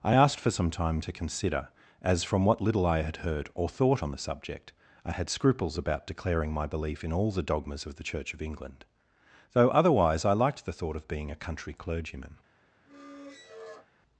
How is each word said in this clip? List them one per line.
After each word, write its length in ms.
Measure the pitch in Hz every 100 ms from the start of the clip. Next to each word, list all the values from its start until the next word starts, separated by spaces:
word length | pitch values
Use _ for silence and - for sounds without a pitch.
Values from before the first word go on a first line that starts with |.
I 120 | 92
asked 260 | 131 143 -
for 100 | -
some 200 | - 85
time 320 | - 82 80
to 120 | -
consider, 580 | - 82 - 95 71 69 _ _ _
as 220 | 92 90
from 220 | - 101
what 160 | 95 113
little 260 | 101 101 90
I 160 | 80
had 160 | 78 -
heard 320 | 87 76 -
or 140 | - 85
thought 360 | - 131 135
on 100 | 73
the 60 | 71
subject 560 | - 73 - - - _ _ _ -
I 60 |
had 180 | 85 85
scruples 480 | - 135 131 87 78
about 280 | 76 76 -
declaring 460 | 92 95 82 78
my 140 | 78 73
belief 360 | 80 78 76
in 120 | 82
all 180 | 85 107
the 100 | 92
dogmas 440 | 78 78 69 71 76
of 100 | 71
the 80 |
Church 300 | 78 78 69
of 80 | -
England; 420 | 78 71 67 67 - _ _ _ _ - _
though 180 | 123 120
otherwise 560 | 139 175 120 82 80 104
I 80 |
liked 320 | 101 131 - -
the 60 |
thought 240 | - 82 76
of 120 | -
being 220 | 78 76
a 120 | 73
country 300 | - 78 -
clergyman. 640 | - - 82 80 69 - 78 _ _ _ _ _ 285 285 285 277 285 - - 220 - _ _ _